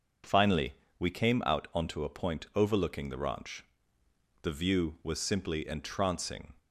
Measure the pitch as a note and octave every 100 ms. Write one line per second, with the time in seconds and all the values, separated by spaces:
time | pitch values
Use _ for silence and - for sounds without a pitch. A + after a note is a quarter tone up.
0 | _ _ - G2 G2+ F2 B1 - _ _
1 | F2+ - A#2 B2 - D2+ - E2+ D#2+ -
2 | D2 - F#2 D#2 - G2+ G#2 G#2+ E2+ -
3 | C#2 C2 C#2 A1 - - - _ _ _
4 | _ _ _ _ F2+ D2 F2+ F#2 E2 D#2
5 | D#2+ D#2+ - G2+ - D#2 C#2+ D2 - -
6 | F#2+ F2 - - - - _